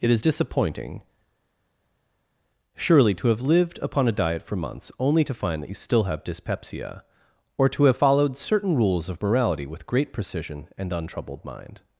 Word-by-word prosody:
It 120 - +2
is 115 -2 +3
disappointing, 160 -2 -1 1.7
surely, 130 - +5
to 95 - -2
have 115 +1 +1
lived 170 +5 +2
upon 135 -4 0
a - - +3
diet 85 -6 -1
for - - -6
months - - -7
only 150 +4 +3
to 135 - -5
find 85 -9 -3
that 90 - -11
you 100 - -8
still 115 0 +1
have 90 -6 -5
dyspepsia, - - -7 0.5
or 135 0 +4
to 145 - +2
have 130 -3 +7
followed 140 0 +3
certain 200 +1 0
rules 95 - +1
of 90 - -8
morality 105 - +1
with 80 +3 -12
great 135 +2 -1
precision 80 - -7
and 90 -2 -5
untroubled 85 -1 -7
mind. - - -14
120 Hz, 170 wpm, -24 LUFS, 90-140 Hz, 1.7 s, have